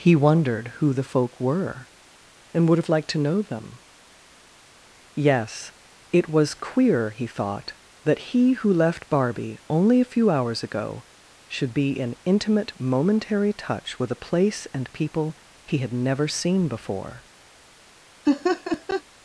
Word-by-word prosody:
He 175 -2 +8
wondered 145 -7 +3
who 150 -3 +2
the 135 +1 -1
folk 130 -2 -1
were, 135 0 -2 0.7
and 165 0 +5
would 165 +1 +6
have 170 - -3
liked 155 -2 +1
to 165 - 0
know 155 +9 +1
them. 115 - -11 1.4
Yes, 135 -7 0 0.4
it 175 -1 +4
was 155 -2 +2
"queer," 215 - +2
he 115 +2 -6
thought, 100 -2 -6 0.3
that 150 -2 0
he 250 +1 +6
who 215 -6 +2
left 165 -2 +1
Barbie 120 -6 -1
only 210 +11 +5
a 250 - -2
few 225 -3 +4
hours 120 -7 -1
ago - - -6 0.4
should 140 - -3
be 140 +3 +1
in 130 -3 -4
intimate 210 +3 +2
momentary 205 - +1
touch - - -7
with 125 - -2
a 125 -1 -6
place 190 +4 +1
and 130 -4 -6
people 155 0 -3 0.3
he 160 - -1
had 130 -3 -5
never 135 +4 0
seen 175 +4 +1
before. - - -8
150 Hz, 140 wpm, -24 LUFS, 130-180 Hz, 1.4 s, He